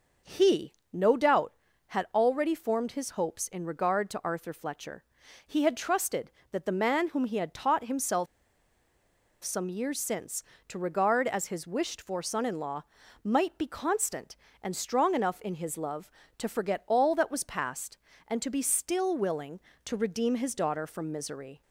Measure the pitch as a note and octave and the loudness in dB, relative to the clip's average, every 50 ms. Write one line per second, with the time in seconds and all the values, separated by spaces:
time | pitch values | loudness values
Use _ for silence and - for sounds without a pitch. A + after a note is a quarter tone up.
0 | _ _ _ _ _ - - - F#4+ G4 - G#3 - D3 _ _ _ _ - F3 | _ _ _ _ _ -16 4 6 8 8 8 4 0 -8 _ _ _ _ -2 4
1 | F#3 G#3+ C4+ B3+ D4 D4 C#4 F#3 C#3+ - _ _ _ _ _ _ _ _ - G3+ | 6 6 6 6 6 6 6 6 4 0 _ _ _ _ _ _ _ _ -2 -2
2 | F3+ - - G#3+ A3+ B3 C4 C#4 D4+ D#4+ D#4+ - - A#3 A3 A3+ A#3+ A#3 - C#4+ | -2 2 2 4 6 6 4 4 0 0 0 -2 0 0 0 0 0 -2 -4 -6
3 | C4 - - - F3 E3 - - - - - F3+ E3+ E3 D#3+ D3+ F#3 F3+ F#3+ G3+ | -6 -4 -2 -2 -2 -2 -2 -6 -10 -8 -6 -6 -6 -6 -4 0 0 2 2 2
4 | G#3 G3 - - - E3+ E3 E3 - E3+ D#3 - - D3+ D3 _ - D3 C#3+ - | 0 -2 -6 -6 -4 -2 -4 -4 -6 -10 -12 -6 -8 -8 -8 _ -12 -14 -14 -14
5 | _ _ _ _ _ - - - _ _ - D4+ C#4+ D#4+ B3 - - - F4 F#4+ | _ _ _ _ _ -20 -20 -20 _ _ 0 2 2 4 2 0 0 0 0 0
6 | - - - D#3 A#2 - _ _ _ _ - F#3 - G#3 F#3+ F#3+ G#3+ A#3 C4+ D#4 | 0 -2 -2 -4 -4 -6 _ _ _ _ -6 -4 -2 0 0 2 2 2 4 2
7 | F4 D#4+ - D4 B3+ A3 A3 G#3 F3 D#3+ _ - - C4 D4+ - A#3+ A3+ C4 C#4 | 0 0 0 0 0 0 0 -2 -2 -4 _ -2 0 2 2 2 0 -4 -4 -2
8 | - - G#3 F3+ F3+ - _ _ _ _ _ _ _ _ _ _ _ _ _ _ | 0 0 0 0 -2 -4 _ _ _ _ _ _ _ _ _ _ _ _ _ _
9 | _ _ _ _ _ _ _ _ - - - G3 F3+ F3+ F3+ G3+ A#3+ C#4 C#4 - | _ _ _ _ _ _ _ _ -10 -6 -4 -4 -4 -4 -4 -4 -4 -2 -2 -4
10 | - - A3 E3+ - - - - - - - - _ - - F#3 F3+ F3 D#3+ F#3+ | -4 -2 -4 -4 -4 -6 -8 -10 -10 -10 -20 -20 _ -12 -6 -4 -4 0 2 4
11 | F#3+ G#3 A3+ B3 C4 A#3+ - G3 - - G3+ E3 - E3+ F3+ C4+ E4+ - - - | 4 4 4 4 2 0 0 -2 -2 -4 -6 -6 -6 -4 -2 -2 -2 -2 -4 -12
12 | - - F#3+ F3 E3+ - - G#3+ B3 B3 F#3 D#3 D3+ C#3+ C#3 D3 - _ _ - | -8 -6 -6 -4 -4 -2 -2 -2 -2 -2 -2 -4 -4 -4 -6 -8 -8 _ _ -20
13 | - - - - _ G#3 A3+ C4+ F#4+ E4+ _ _ D#4 B3 - - B3+ D#4+ G4 G#4+ | -20 -20 -20 -8 _ 2 4 4 4 2 _ _ -8 -6 -6 -4 0 0 0 0
14 | - - - C3+ - _ - _ _ - _ _ - F#3 F3+ - - - - B3+ | 0 -2 -4 -8 -10 _ -20 _ _ -20 _ _ -8 -6 -6 -6 -6 0 2 2
15 | D4 F#4 F#4 C#4 G#3 F3+ F#3 - - G3+ F3+ D#3 E3+ D#3+ - E3 D#3+ C#3+ D3 D3+ | 4 4 4 2 2 0 0 -2 -6 -6 -6 -4 -6 -6 -4 -4 -4 -4 -6 -8
16 | F3+ - _ - - _ _ - - G#3+ - A#3+ F#3 F#3+ F#3+ - _ - A3 A#3+ | -10 -14 _ -20 -20 _ _ -8 -8 -4 -2 -2 0 0 -2 -2 _ 2 4 4
17 | C4 D#4 E4 D#4 D#4 - C#4 C4+ - - - F#3 C#3 B2+ C3 - - - - _ | 6 4 4 2 0 0 0 -6 -6 -4 -4 -4 -4 -4 -4 -8 -12 -12 -14 _
18 | _ _ - - _ - A3+ A#3 - C4+ A3+ C#4 B3+ - - - - - F4 F#4 | _ _ -20 -20 _ -6 -4 -4 -2 -2 -2 -2 0 0 -2 -2 -2 -2 -2 0
19 | F#4+ F#4 F4+ C4+ G3 F#3 D#3+ D3 C#3+ C#3 D#3+ F#3+ _ - _ _ _ - B3 G3 | 0 0 0 2 0 0 0 -2 -4 -8 -12 -16 _ -20 _ _ _ -8 -2 -2
20 | A3+ G#3 E3 A3 A#3 A#3 B3 A3+ B3 C4+ - - F3 D3+ D3+ D#3 D#3 - - F3+ | -2 -2 0 0 2 2 2 0 -2 -4 -2 0 0 0 0 -2 -6 -6 -6 -6
21 | D#3+ D#3 D3+ D3+ C#3+ - D3 C3+ C#3 C3 C#3 - _ _ | -4 -4 -4 -6 -6 -8 -10 -10 -12 -14 -16 -20 _ _